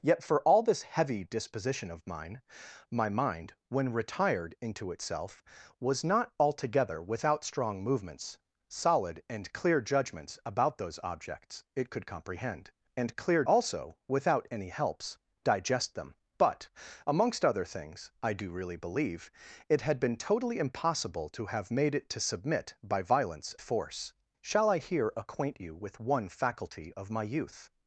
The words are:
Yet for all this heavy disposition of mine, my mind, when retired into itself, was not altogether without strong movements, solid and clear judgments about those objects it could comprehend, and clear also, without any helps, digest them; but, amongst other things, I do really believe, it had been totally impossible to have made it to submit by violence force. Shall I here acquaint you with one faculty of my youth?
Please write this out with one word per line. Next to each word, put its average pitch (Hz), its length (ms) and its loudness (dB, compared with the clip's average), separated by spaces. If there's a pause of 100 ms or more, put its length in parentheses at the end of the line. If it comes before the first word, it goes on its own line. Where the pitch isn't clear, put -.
Yet - 200 4
for 147 180 4
all 202 220 8
this 233 180 4
heavy 131 440 0
disposition 110 640 -4
of 87 160 -10
mine, 87 340 -8 (480)
my 117 180 2
mind, 101 460 -2 (160)
when 127 240 2
retired 113 640 0
into 107 320 -6
itself, 85 520 -6 (360)
was 131 240 0
not 208 360 2
altogether 123 640 2
without 117 400 2
strong 107 400 -2
movements, 101 560 -4 (280)
solid 107 600 2
and 107 240 -8
clear 165 260 4
judgments 123 640 -2
about 120 360 0
those 87 240 -6
objects - 640 -8 (100)
it 131 160 -4
could 107 160 -6
comprehend, 95 640 -8 (260)
and 123 200 -2
clear 170 280 4
also, 104 520 2 (100)
without 135 440 2
any 98 180 -6
helps, - 480 -4 (280)
digest 120 500 2
them; 69 200 -10 (220)
but, - 320 2 (380)
amongst 202 360 2
other 101 220 4
things, 80 460 -12 (100)
I 110 140 0
do 95 160 -6
really 87 260 -6
believe, 87 540 -4 (360)
it 151 140 4
had 139 180 0
been 120 180 0
totally 233 420 0
impossible 131 720 -2
to 107 160 -6
have 104 240 -4
made 139 240 2
it - 160 -4
to 110 100 -6
submit 123 640 -2
by 101 180 0
violence 92 580 2
force. - 540 -4 (280)
Shall 214 300 2
I 175 80 4
here 135 360 0
acquaint - 460 -4
you 80 140 -10
with 98 240 -10
one 113 300 0
faculty 98 640 -6
of 98 180 -10
my 110 100 -2
youth? 110 480 -6 (180)